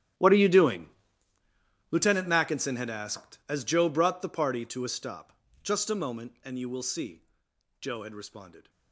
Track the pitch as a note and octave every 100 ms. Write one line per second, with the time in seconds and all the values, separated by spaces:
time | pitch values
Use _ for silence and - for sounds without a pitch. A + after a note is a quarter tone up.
0 | _ _ F#3 G3+ G3 F#3 D3+ F2+ D#2+ _
1 | _ _ _ _ _ _ _ _ _ E3
2 | G#3 G3 F3+ E3+ D#3 D3+ C#3 B2 A#2+ A2
3 | G#2 - _ - - D3 A2+ E3 E3+ D3
4 | F3 F3+ E3 - C#3+ B2 A#2 C3 B2+ -
5 | B2+ F2 - _ _ _ - G3 - G#3+
6 | C#3+ A#2 A#2+ _ C3+ B2+ B2 B2+ A#2 E3+
7 | A#2+ E2 _ _ _ _ _ _ C3+ A#2+
8 | G#2+ G#2 G2+ G#2+ F#2 E2 _ _ _